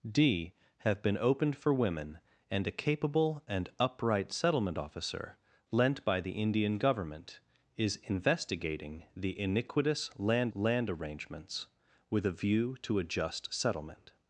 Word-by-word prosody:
D. 110 - +4 0.3
have 105 -2 0
been 105 -1 +2
opened 135 +5 +3
for 145 +2 +2
women, 85 - 0 0.3
and 100 0 0
a - - -1
capable 150 +1 +1
and 95 -6 -3
upright 115 -5 +1
'settlement 125 - +2
officer,' 75 0 -6 0.4
lent 130 +4 +3
by 95 -4 +2
the 95 - -5
Indian 105 0 +1
Government, 100 - -1 0.4
is 105 -2 0
investigating 85 - -1
the 95 0 -4
iniquitous 135 +9 +1
land 115 +3 +2
land 115 +2 +2
arrangements 75 -3 -7 0.4
with 105 -1 +1
a 100 - +3
view 110 +8 +1
to 105 -4 0
a - - -1
just 80 - -3
settlement. 75 +1 -2
105 Hz, 135 wpm, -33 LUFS, 95-130 Hz, 0.4 s, D